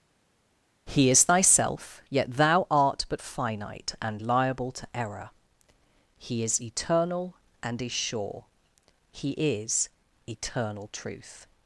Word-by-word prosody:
He 135 -3 +4
is 130 +1 +10
thyself, 180 +1 +5
yet 125 +1 -2
thou 160 +5 +4
art 140 -2 +2
but - - -6
finite 105 -2 -7
and 110 -1 -6
liable 125 +2 -1
to - - -12
error. 105 -5 -8 0.9
He 115 -2 -6
is 110 +1 +1
eternal 170 +9 -2 0.3
and 120 0 -7
is 120 -1 -7
sure. - - -5 0.7
He 140 - -7
is 140 -8 -1 0.4
eternal 110 -2 -7
truth. - - -13
125 Hz, 115 wpm, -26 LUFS, 110-145 Hz, 0.9 s, is